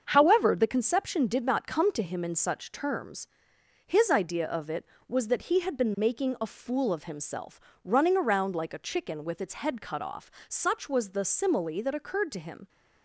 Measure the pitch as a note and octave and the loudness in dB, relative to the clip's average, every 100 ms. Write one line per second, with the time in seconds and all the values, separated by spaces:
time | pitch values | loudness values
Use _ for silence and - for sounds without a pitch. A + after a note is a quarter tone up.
0 | - C#4+ D4+ A4 A3+ F3+ A3 B3+ - F4+ | 4 6 8 8 6 2 2 2 2 -2
1 | - E4+ A3+ B3 B3 G#3+ - D4 G4 D4+ | 0 0 2 2 0 -2 0 2 2 2
2 | E3+ F3 F3 E3+ F3+ - - - C#4+ G3 | -2 -2 -2 -2 -2 -4 -8 -6 -4 -4
3 | F#2 - - _ _ _ _ _ _ G4 | -6 -12 -16 _ _ _ _ _ _ 2
4 | A4+ C4 E3 E3+ D#3+ E3 D3+ D#3 - _ | 4 2 2 -2 -2 -4 -4 -6 -8 _
5 | - B3 G#3+ A3+ - F4+ F4 C4+ A#3 G3+ | -4 -2 0 -2 2 0 0 0 0 2
6 | A3 A3 C4+ B3 A3 - - B3+ B3+ D#3+ | 0 0 -4 -2 -8 -8 -6 -2 0 -2
7 | - D3 - A2+ - - - _ F3+ A#3+ | -6 -10 -8 -8 -10 -18 -20 _ 2 4
8 | E4 F#4 C4 G3 F#3+ F3 E3 - - F3 | 4 2 2 2 0 -2 -4 -8 -6 -6
9 | - D#3 D#3 E3+ F#3+ - D4 B3 - D3 | -4 -6 -6 -6 -8 -4 -4 -4 -6 -6
10 | D#2+ - - - - - F4 - - C4 | -6 -8 -14 -20 -12 -4 -2 -2 0 -2
11 | G3+ G3 G3 - G4 B3 E3 D#3+ B3 D4 | 0 -4 -2 0 2 2 0 -2 -4 -6
12 | - G4 F#4 F#3+ D#3 B2 - _ _ _ | -4 -2 -2 -4 -10 -14 -18 _ _ _